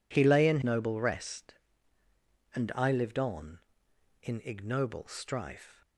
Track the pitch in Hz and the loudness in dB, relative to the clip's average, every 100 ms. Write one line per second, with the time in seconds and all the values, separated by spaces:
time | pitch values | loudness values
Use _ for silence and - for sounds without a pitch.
0 | _ 147 139 143 156 156 127 117 113 110 | _ 4 6 8 6 4 2 0 -2 0
1 | 120 92 - - - _ _ _ _ _ | -2 -2 -10 -14 -18 _ _ _ _ _
2 | _ _ _ _ _ - 110 - 131 131 | _ _ _ _ _ -4 -4 0 0 2
3 | 117 131 131 85 76 80 _ _ _ _ | 0 -2 -4 -4 -12 -16 _ _ _ _
4 | _ _ - 117 127 104 101 131 127 85 | _ _ -8 -8 -8 -10 -4 -2 -2 -6
5 | - - - 131 76 - - - _ | -12 -14 -8 -6 -6 -12 -20 -20 _